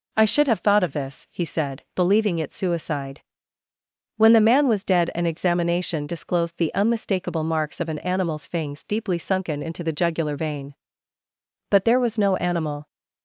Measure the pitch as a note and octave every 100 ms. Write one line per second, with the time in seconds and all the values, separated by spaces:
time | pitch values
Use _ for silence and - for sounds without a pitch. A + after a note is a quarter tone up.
0 | _ - A3 - D4 G#3 G#3 G3+ F3 D3
1 | C3+ - - - D#3 - C#3+ C3+ _ -
2 | F3+ G#3+ G#3 E3+ D#3+ - F#3 E3+ - D3
3 | C#3 C#3 _ _ _ _ _ _ _ _
4 | _ - A3 A3+ G#3+ C4 C#4+ G#3 - F3+
5 | E3+ - E3+ E3 F3+ F3 E3+ F3 F3+ D#3
6 | D3 E3+ - F3+ E3+ _ E3 F#3+ G#3+ A#3
7 | - F#3+ F3+ D#3+ D#3+ D#3+ D3+ - E3 D#3
8 | F3+ F#3 E3+ D3+ - E3+ D3 C#3+ - G#3+
9 | G#3 E3+ - F#3+ F3+ D3 D3 D#3+ D#3+ D3+
10 | E3+ E3 D3+ C#3+ D#3 D3 C#3+ - _ _
11 | _ _ _ _ _ _ _ G3+ G#3+ B3+
12 | A#3+ - G3+ F#3 F3+ E3+ D#3 D3 D3+ _
13 | _ _